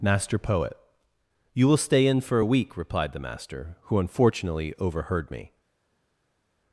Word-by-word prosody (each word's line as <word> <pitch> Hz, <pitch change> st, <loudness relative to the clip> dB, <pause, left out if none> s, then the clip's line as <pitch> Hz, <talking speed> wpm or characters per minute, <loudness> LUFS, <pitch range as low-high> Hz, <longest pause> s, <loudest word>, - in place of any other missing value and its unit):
"Master 100 Hz, -1 st, +1 dB
Poet, -, -, -2 dB, 0.8 s
you 130 Hz, +2 st, +4 dB
will 155 Hz, -, +7 dB
stay 135 Hz, -2 st, +4 dB
in 130 Hz, -1 st, +3 dB
for 125 Hz, -3 st, 0 dB
a 110 Hz, -, +3 dB
week," 125 Hz, 0 st, +1 dB
replied 80 Hz, -4 st, -4 dB
the -, -, -9 dB
master, 70 Hz, +6 st, -12 dB
who 110 Hz, -, 0 dB
unfortunately 90 Hz, -5 st, 0 dB
overheard 85 Hz, -4 st, -4 dB
me. -, -, -13 dB
95 Hz, 145 wpm, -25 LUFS, 80-125 Hz, 0.8 s, will